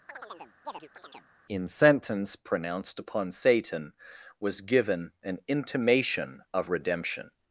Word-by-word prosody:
In 95 -3 -5
sentence 110 -8 +4
pronounced 85 +3 -2
upon 95 -4 -6
Satan 80 -10 +2 0.5
was 100 -1 -1
given 100 -6 0
an 95 -2 -7
intimation 130 - +1
of - - -3
redemption. - - -3
100 Hz, 90 wpm, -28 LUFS, 90-125 Hz, 0.5 s, sentence